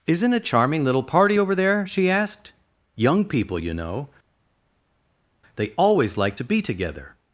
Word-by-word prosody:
"Isn't 185 +10 +2
a 240 - +2
charming 145 - +1
little 130 0 +1
party 195 - +4
over 195 -1 +2
there?" 195 +1 +1
she 190 -1 0
asked. 210 +2 -2 0.4
"Young 210 - +2
people, 110 - -3
you 85 0 -6
know! 85 - -8 1.5
They 105 - -4
always 190 - +3
like 100 0 -1
to - - -6
be 215 +1 0
together! 95 - -7
165 Hz, 155 wpm, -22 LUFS, -, 1.5 s, party